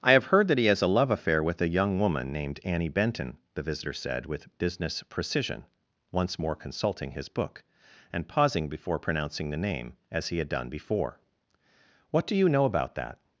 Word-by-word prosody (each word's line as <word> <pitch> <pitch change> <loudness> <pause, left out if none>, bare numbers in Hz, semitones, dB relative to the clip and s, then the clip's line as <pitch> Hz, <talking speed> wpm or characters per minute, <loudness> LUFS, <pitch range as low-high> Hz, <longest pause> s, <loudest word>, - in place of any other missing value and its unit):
"I 130 - +10
have 130 - +9
heard 195 +2 +7
that 155 -5 +4
he 120 - +5
has 100 -2 +6
a - - +5
love 115 +7 +5
affair 80 -6 +3
with 85 +2 -1
a 85 - +4
young 95 +2 +2
woman 75 -11 +1
named 70 0 -5
Annie 85 -2 -1
Benton," 100 - -1 0.2
the - - -4
visitor - - -4
said 60 0 -4
with - - -9
business 85 -2 -2
precision, - - -2 0.5
once 90 0 -1
more 80 -2 -1
consulting 65 -1 -4
his - - -8
book, - - -5 0.5
and 85 - -4
pausing 140 - +3
before 75 +1 -3
pronouncing 75 -1 -2
the 75 - -4
name, 80 -10 -4
as - - -2
he 85 - -2
had 75 -3 -3
done 60 -1 -3
before. - - -3 0.9
"What 160 +2 +2
do 210 - -1
you 190 -2 +6
know 140 -3 +5
about 65 - 0
that?" - - -7
85 Hz, 195 wpm, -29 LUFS, 75-110 Hz, 0.9 s, I